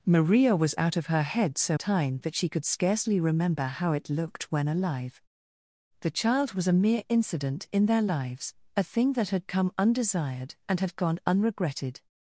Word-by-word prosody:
Maria 195 +8 +6
was 160 -4 +2
out 170 +2 +1
of 165 -2 -2
her 160 -2 +2
head 165 - -1
so 160 - +2
time 150 -6 -1
that 160 -1 -4
she 175 - 0
could 160 -1 -4
scarcely 205 +2 +1
remember 160 -3 +1
how 160 +6 -2
it 145 0 -4
looked 160 +2 -4
when 150 -2 0
alive. 150 -7 -3 0.8
The 165 - -2
child 245 - +1
was 185 -1 -2
a 180 - +3
mere 210 +4 +3
incident 170 -9 -1
in 200 +1 +4
their 225 0 +3
lives, 135 -10 -3 0.2
a 200 - +3
thing 235 +9 +1
that 225 -8 -1
had 190 -2 -2
come 185 -1 0
undesired 190 - 0
and 190 -2 0
had 185 -2 -3
gone 170 -2 -1
unregretted. 180 - -1
175 Hz, 180 wpm, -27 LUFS, 155-205 Hz, 0.8 s, Maria